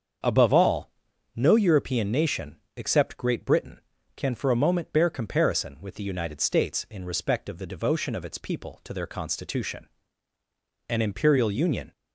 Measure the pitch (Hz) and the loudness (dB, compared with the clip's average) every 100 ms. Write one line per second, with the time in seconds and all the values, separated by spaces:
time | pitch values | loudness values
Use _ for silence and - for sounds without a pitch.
0 | _ _ - 110 117 147 156 80 - _ | _ _ 0 4 6 6 4 0 -6 _
1 | _ _ _ 113 135 226 196 151 - 123 | _ _ _ 2 4 6 6 4 2 -2
2 | 101 123 160 - 76 78 _ - - 151 | 0 0 0 -4 -8 -14 _ -10 0 0
3 | 139 - 123 120 - 160 117 117 _ _ | 0 -2 -2 -2 0 0 0 -20 _ _
4 | _ - 135 120 135 120 151 180 - 151 | _ -6 -4 -2 0 2 2 0 0 2
5 | 170 - 113 151 147 85 73 69 95 - | 2 -2 -4 0 2 0 -6 -10 -12 -6
6 | 98 90 85 76 - 175 87 - - 101 | -4 -2 -4 -4 0 0 0 -4 -8 -10
7 | 90 87 - 123 - 85 90 90 117 160 | -6 -4 -2 -2 -4 -8 -8 -4 -2 -2
8 | - 101 85 - - 170 80 - - 95 | -2 -6 -6 -10 -8 -6 -8 -14 -8 -6
9 | 85 - 78 - 90 127 107 - - _ | -6 -6 -6 -8 -6 -6 -6 -10 -16 _
10 | _ _ _ _ _ _ _ _ - 117 | _ _ _ _ _ _ _ _ -6 -2
11 | 107 - 151 139 113 104 170 98 67 _ | -2 2 2 4 2 0 -2 -2 -6 _
12 | _ | _